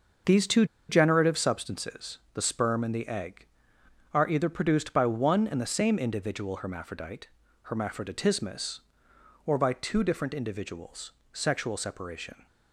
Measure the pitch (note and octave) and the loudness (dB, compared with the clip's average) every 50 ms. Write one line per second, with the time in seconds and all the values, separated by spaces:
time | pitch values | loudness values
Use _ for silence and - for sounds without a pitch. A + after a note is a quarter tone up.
0 | _ _ _ _ _ - F#3 G#3 F#3+ - - A#3 A3 - _ _ _ - - E3+ | _ _ _ _ _ 6 6 6 4 4 4 4 4 4 _ _ _ 2 4 6
1 | D#3 D#3+ D#3+ D#3+ D#3 D#3+ D#3 - - C#3 A2 - - - G2 - - - - - | 6 6 6 4 4 4 2 2 0 0 0 0 -4 -10 -8 -8 -8 -10 -12 -12
2 | - - - - _ _ _ A2 - - - - A#2+ A#2 A#2 A2+ A#2 A2+ A2+ A2+ | -14 -16 -16 -16 _ _ _ -4 -4 -4 0 0 0 2 2 0 -2 -2 -4 -4
3 | A2+ - A#2 G#2 F2 F2+ G2 - - _ _ _ _ _ _ _ _ - _ _ | -4 -4 -6 -6 -6 -8 -12 -18 -20 _ _ _ _ _ _ _ _ -20 _ _
4 | _ _ - D3 D#3 - D#3+ D3 D3+ D#3+ D#3+ - F3 E3 D#3 D3+ - - _ D3 | _ _ 0 0 2 2 2 2 2 0 0 0 2 4 4 4 2 2 _ 2
5 | B2+ A#2+ A2+ A2+ C3 D3 F3 G3+ A3 G#3 D#3 B2+ A#2 - - - G#3 A3+ A3 F3+ | 4 4 2 2 4 4 4 4 2 0 0 -2 -2 -2 0 0 2 2 2 2
6 | B2+ A#2 G#2 G#2 F#2+ G#2+ G2 - G#2 F#2+ F#2+ - - F#2+ F2+ E2+ E2 - G2 - | 0 -2 -2 -2 -4 -4 -4 -4 -4 -6 -6 -6 -6 -6 -6 -8 -8 -10 -10 -10
7 | D#2+ D#2+ G#2 - - _ _ _ _ _ _ _ _ - A#2+ A2+ G#2+ G2 - - | -10 -12 -12 -14 -16 _ _ _ _ _ _ _ _ -6 -4 -4 -4 -4 -4 -6
8 | G#2 F#2+ F#2+ - - G3+ G3 - - F#2+ - - - - - - _ _ _ _ | -8 -6 -8 0 0 0 0 0 -4 -8 -8 -8 -10 -10 -10 -12 _ _ _ _
9 | _ _ _ - - - - _ _ - D3 C3 C#3 B2+ B2+ - - - - G#3+ | _ _ _ -20 -20 -20 -20 _ _ -2 2 2 2 0 0 -2 -6 0 0 2
10 | A3 F3 D#3+ - D3 C3+ C#3+ D3 A#2+ A2 G2 G#2 F#2+ - F#2 E2+ E2+ - - - | 2 2 0 -2 -4 -6 -4 -6 -6 -6 -6 -6 -8 -8 -10 -12 -12 -14 -14 -14
11 | - - _ _ _ _ _ - - D#3 C#3 - - A#2+ G#2+ - - G2 - - | -16 -16 _ _ _ _ _ -2 -2 0 0 0 -2 -4 -4 -4 -6 -8 -8 -8
12 | F#2 F2 E2+ D#2 - - - - - _ _ _ _ _ | -10 -10 -10 -10 -12 -14 -14 -20 -20 _ _ _ _ _